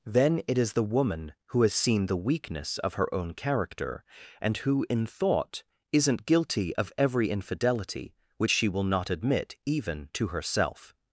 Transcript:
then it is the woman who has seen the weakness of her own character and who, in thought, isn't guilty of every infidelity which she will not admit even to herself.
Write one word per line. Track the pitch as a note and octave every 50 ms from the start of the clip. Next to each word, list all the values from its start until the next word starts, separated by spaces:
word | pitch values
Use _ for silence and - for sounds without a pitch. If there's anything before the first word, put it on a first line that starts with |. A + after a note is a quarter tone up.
| _
then | A2 G#2 B2 C3+ D3+ E3 D#3+ -
it | - B2+
is | B2 A#2+ G#2+ -
the | - A2
woman | G#2 A2 C3 C#3 A2 E2+ D#2+ D#2 D#2 - _ _
who | _ - B2
has | A#2 G#2+ -
seen | - - B2 A2+ G#2 G2
the | F#2 G2
weakness | F2 F2+ A#2+ D#3 D#3+ - - E2 D2+ - - - -
of | - F#2+ -
her | - F#2+ - -
own | F#2 F2 E2+ F2
character | - - C#3 C#3+ A#2 F2 - - - D2 C2 - - _ _ - - - - - -
and | - A2 G#2+
who, | - - C3+ C#3 C#3 - -
in | A#2+ A2+ A2+
thought, | - - - F#3+ G3 C3+ E2 C#2 _ - - _ _ _ _ _ _
isn't | - D3 C#3+ D3 B2 - -
guilty | - D#3+ E3 E3 - - - F#2+ E2+ -
of | - G#2 - -
every | - C#3 C3+ B2 B2 A2+ -
infidelity | G2+ G2+ F#2 - F#2 - A#2 B2 B2 A2+ G2+ - - C2 B1+ - _ _ _ _ _
which | _ G#2+ A2
she | - - A#2 G#2
will | F2 G2 G2
not | F#2+ G2 F#2 F2+ -
admit | F#2 E2 G2 C3 C#3 F#2 - - - _ _
even | C#3+ D3+ D3+ A2 F2 D#2 D2+ D2 - -
to | - A#2
herself. | F2+ D#2 E2 - - - G#2+ F2+ C2+ - - - - _ _ _ _